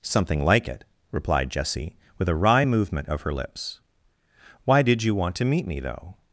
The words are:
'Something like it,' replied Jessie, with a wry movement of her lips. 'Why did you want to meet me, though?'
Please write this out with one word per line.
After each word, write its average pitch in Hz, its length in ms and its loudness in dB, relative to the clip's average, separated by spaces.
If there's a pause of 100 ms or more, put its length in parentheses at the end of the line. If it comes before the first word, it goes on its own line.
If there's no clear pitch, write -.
'Something 82 420 0
like 101 260 4
it,' - 160 -12 (280)
replied 67 380 0
Jessie, 67 460 -6 (220)
with 90 100 0
a 82 80 0
wry 110 280 4
movement 104 460 0
of 76 140 -4
her 71 100 -4
lips. - 480 -8 (840)
'Why 139 180 6
did 120 200 4
you 110 120 0
want 90 220 -2
to 123 80 -2
meet 147 220 0
me, 71 140 -6
though?' 65 340 -10 (180)